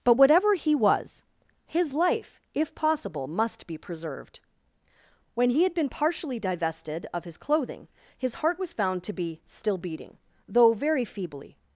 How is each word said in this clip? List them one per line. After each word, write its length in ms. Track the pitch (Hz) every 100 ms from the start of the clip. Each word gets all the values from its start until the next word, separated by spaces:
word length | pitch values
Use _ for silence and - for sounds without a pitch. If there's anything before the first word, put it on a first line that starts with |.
But 140 | - 240
whatever 380 | 269 320 415
he 180 | 381 311
was, 500 | 294 208 123 - - _ _ _ _
his 280 | _ 330 320
life, 480 | 285 349 180 - _ _
if 200 | 277 311
possible, 540 | - 311 311 185 151 135
must 400 | 175 226 - -
be 100 | 156
preserved. 600 | - 160 156 131 120 - _ _ _ _ _ _ _ _ _
When 160 | - 247
he 120 | 254
had 100 | 370
been 160 | 339 294
partially 500 | - 311 330 294 240
divested 680 | 190 180 165 156 - 156 -
of 120 | 175
his 120 | 170 160
clothing, 500 | - 311 208 90 - _ _ _
his 180 | 254
heart 240 | - 311 349
was 140 | 370
found 300 | - 190 185
to 100 | -
be 260 | 175 170 160
still 320 | - - 214 185
beating, 400 | 175 160 101 - _ _ -
though 260 | 214 233
very 320 | 214 294 311
feebly. 520 | 240 - 175 143 - _ _